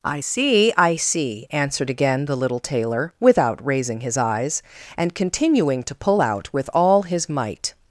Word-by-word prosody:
'I 145 0 -4
see, 230 - +3
I 170 -1 +5
see!' 135 -9 -1
answered 140 -2 -2
again 135 +1 0
the 140 -2 -2
little 125 -1 -2
Tailor, 115 +6 -3
without 235 - +4
raising 130 -5 -2
his 120 -3 -3
eyes, 115 +7 -1 0.3
and 170 +1 -2
continuing 190 - +1
to 140 - -8
pull 200 +7 +1
out 105 -2 -2
with 135 -1 -3
all 190 +4 +5
his 175 -2 -3
might. 130 -9 -4
140 Hz, 165 wpm, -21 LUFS, 125-175 Hz, 0.3 s, I